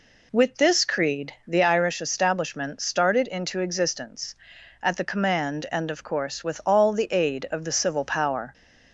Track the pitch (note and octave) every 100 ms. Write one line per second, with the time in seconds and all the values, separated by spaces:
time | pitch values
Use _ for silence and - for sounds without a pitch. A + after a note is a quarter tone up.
0 | _ _ _ A3 B3+ - D4+ E4+ - -
1 | D#3 C#3+ C#3+ - - E3+ F3 E3+ F3 -
2 | D#3+ - F#3 F#3 D#3+ C#3+ C#3 - - -
3 | F3+ A3+ C4 F3+ F3+ F#3 F#3 F3 E3+ -
4 | A#2 G2+ - - - - - - - F#3
5 | F3+ G3+ G3 F3 C#3+ D3+ D#3 E3 D#3+ D#3
6 | - D3+ C#3 - E3 D#3 - G#3 G#3+ G#3+
7 | A3 F#3 D#3 C3+ - D#3+ D#3+ - F#3 D3+
8 | C#3 D#3 D3 C3 A#2+ - _ _ _